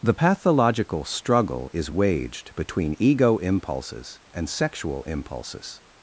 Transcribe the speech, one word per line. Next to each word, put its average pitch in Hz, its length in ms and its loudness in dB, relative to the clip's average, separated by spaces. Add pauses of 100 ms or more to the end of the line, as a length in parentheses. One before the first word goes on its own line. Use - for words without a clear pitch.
The 113 120 4
pathological 120 880 2
struggle 73 720 0
is 82 180 -2
waged 80 680 0
between 80 420 -2
ego 123 400 4
impulses 80 840 -4 (140)
and 82 160 -4
sexual 78 540 -4
impulses. - 800 -10 (200)